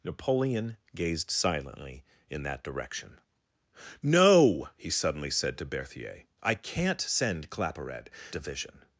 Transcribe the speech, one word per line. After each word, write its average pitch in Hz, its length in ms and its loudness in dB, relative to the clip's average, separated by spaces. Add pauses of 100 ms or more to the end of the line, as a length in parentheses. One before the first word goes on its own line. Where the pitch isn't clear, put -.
Napoleon 113 720 -2 (180)
gazed 82 360 -2
silently 67 720 -4 (260)
in 71 140 -6
that 69 200 -6
direction. - 560 -10 (800)
"No!" 160 760 8
he - 120 -10
suddenly 73 420 -2
said 69 260 -2
to 80 80 -6
Berthier. 67 580 -10 (200)
"I 113 120 0
can't - 460 -4
send 85 480 -2
Claparède. 65 580 -6 (220)
Division." 73 560 -10 (160)